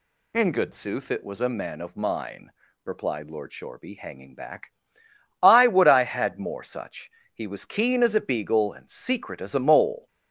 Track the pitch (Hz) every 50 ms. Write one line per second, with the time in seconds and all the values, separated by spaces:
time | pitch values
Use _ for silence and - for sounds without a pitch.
0 | _ _ _ _ _ _ - 226 220 185 - 117 95 - - - - 104 101 131
1 | - - 127 - - 101 98 95 123 127 123 104 92 85 78 76 87 90 _ 104
2 | 107 104 90 78 65 57 52 50 50 - _ _ _ _ _ _ _ - 90 -
3 | 104 87 76 76 76 76 78 76 71 - - - - 67 62 - 80 90 101 -
4 | - 85 71 65 67 67 64 65 64 60 82 107 - _ _ _ _ _ _ _
5 | _ _ _ _ _ _ _ _ - 190 220 247 254 247 190 185 180 151 139 127
6 | 127 - - 123 120 101 90 98 98 87 73 64 - - - - 52 - - -
7 | - - _ _ _ _ _ - 113 95 98 95 - _ - 202 226 247 254 240
8 | 240 233 190 214 208 - 127 113 101 87 113 110 104 101 - 64 65 - - -
9 | - - 254 - - - 95 - 95 101 - 135 127 147 156 135 98 71 - -
10 | _ _ _ _ _ _